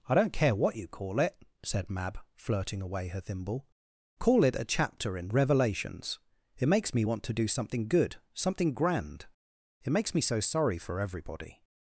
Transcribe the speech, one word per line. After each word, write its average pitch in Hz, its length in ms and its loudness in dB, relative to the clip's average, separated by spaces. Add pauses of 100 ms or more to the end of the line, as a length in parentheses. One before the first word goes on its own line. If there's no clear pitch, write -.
"I 131 80 2
don't 202 180 4
care 131 220 4
what 147 200 0
you 101 120 -8
call 98 320 -4
it," 175 180 0 (260)
said - 260 -4
Mab, 95 300 -6 (160)
flirting 98 460 -2
away 92 280 -6
her 92 120 -6
thimble. 98 480 -6 (520)
"Call 240 240 6
it 131 120 4
a 127 100 -2
chapter - 520 -2
in 90 120 -6
Revelations. 127 920 2 (380)
It 127 100 2
makes 202 260 2
me 113 120 2
want 107 220 -2
to 120 80 -4
do 110 140 0
something 113 420 -4
good, 160 280 2 (160)
something 180 400 0
grand. 110 540 -2 (560)
It 123 80 -4
makes 208 240 0
me 165 60 2
so 113 200 0
sorry 120 380 0
for 92 220 -6
everybody. 80 600 -8 (180)